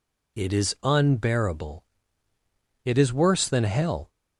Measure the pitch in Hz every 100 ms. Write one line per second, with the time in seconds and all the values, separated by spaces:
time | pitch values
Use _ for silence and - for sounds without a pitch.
0 | _ _ _ 107 95 101 101 - 131 147
1 | 143 131 117 117 104 80 80 76 _ _
2 | _ _ _ _ _ _ _ _ 127 123
3 | 139 127 175 185 - 127 110 110 165 82
4 | 73 _ _